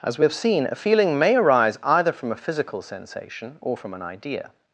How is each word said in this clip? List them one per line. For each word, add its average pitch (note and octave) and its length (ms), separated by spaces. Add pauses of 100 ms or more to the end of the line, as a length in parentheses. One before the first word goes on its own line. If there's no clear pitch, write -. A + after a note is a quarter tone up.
As A#2+ 140
we D3+ 80
have D3+ 100
seen, F#3 380
a - 60
feeling G3+ 420
may F#3+ 160
arise B2+ 480
either E3 300
from A#2+ 180
a G#2+ 60
physical D3 440
sensation G2+ 800
or B2 160
from G2+ 180
an F#2 100
idea. G2 480 (240)